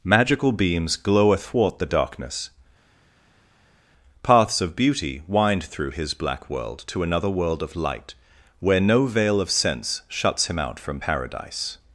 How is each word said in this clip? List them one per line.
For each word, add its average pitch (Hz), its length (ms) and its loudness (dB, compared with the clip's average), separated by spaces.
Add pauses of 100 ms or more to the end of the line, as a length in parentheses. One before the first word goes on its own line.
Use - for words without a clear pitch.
Magical 123 480 2
beams 87 440 0
glow 101 360 4
athwart 101 460 0
the 90 80 -2
darkness; 71 640 -4 (1700)
Paths 113 380 4
of 87 160 -2
beauty 87 500 -2
wind 101 380 2
through 69 260 -6
his 76 240 -6
black 67 340 -6
world 62 380 -8
To 92 160 -4
another 85 260 0
world 85 320 -2
of 78 140 -8
light, 71 400 -6 (460)
Where 92 200 4
no 113 240 6
veil 107 360 2
of 90 100 -2
sense - 560 -2
shuts - 400 -2
him 82 140 -2
out 62 180 -6
from 71 220 -8
Paradise. - 800 -6 (160)